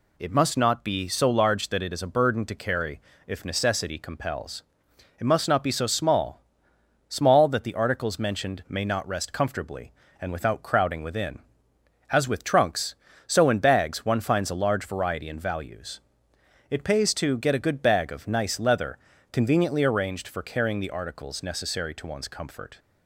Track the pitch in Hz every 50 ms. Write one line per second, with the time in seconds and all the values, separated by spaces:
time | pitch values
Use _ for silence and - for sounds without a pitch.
0 | _ _ _ _ 85 85 95 139 160 - - 131 120 117 117 - _ 107 98 95
1 | 92 92 - - 139 127 120 113 107 107 107 101 - - - 95 92 90 87 85
2 | 95 87 - 120 123 127 110 113 107 - 101 - - 104 90 87 85 78 73 -
3 | _ - - _ _ - 98 - - - - - - 120 110 - - 80 78 76
4 | - - 82 - - 87 78 64 53 - - - _ _ _ _ _ _ _ _
5 | _ _ _ _ 117 127 156 160 - - 151 135 139 139 123 - 127 117 - -
6 | 156 160 151 104 71 62 - _ _ _ _ _ _ _ _ _ _ _ _ _
7 | _ _ - - 147 135 127 147 156 151 131 113 - 117 - - 113 120 127 -
8 | 120 110 101 - 110 104 98 - - 95 95 92 - _ 95 98 101 101 101 98
9 | - 92 95 87 - - - - 143 127 - - 80 71 69 65 62 - _ _
10 | _ _ _ _ 92 90 87 87 - 110 110 - - - - 110 95 87 85 80
11 | 78 82 87 110 101 76 64 - _ _ _ _ _ _ _ _ _ _ _ _
12 | _ _ 131 147 143 127 110 - - - - 180 113 82 - - - - - _
13 | _ _ - - _ - - 180 165 139 117 101 - 139 135 107 82 80 80 -
14 | - 110 113 113 104 - 117 104 98 87 87 90 98 101 104 101 - - 98 95
15 | 92 90 85 76 - 78 78 80 85 95 85 80 73 60 55 52 - - - -
16 | _ _ _ _ _ _ _ _ _ _ _ _ _ _ 143 143 - - 208 214
17 | 214 190 - - 175 151 135 117 - 147 139 131 - 165 147 135 - 123 107 92
18 | 82 73 73 71 - 104 110 117 110 92 - - 110 123 120 - 80 67 64 _
19 | _ _ _ _ _ _ - 131 117 110 151 170 175 147 139 147 143 135 113 104
20 | 95 95 92 85 - - - 95 90 - - 123 117 113 107 101 98 92 - 90
21 | 90 85 - - 71 69 71 - - 92 85 - - - - 92 85 80 76 -
22 | - 82 73 71 69 - - - 82 71 - - 50 50 - - _ _ _ _
23 | _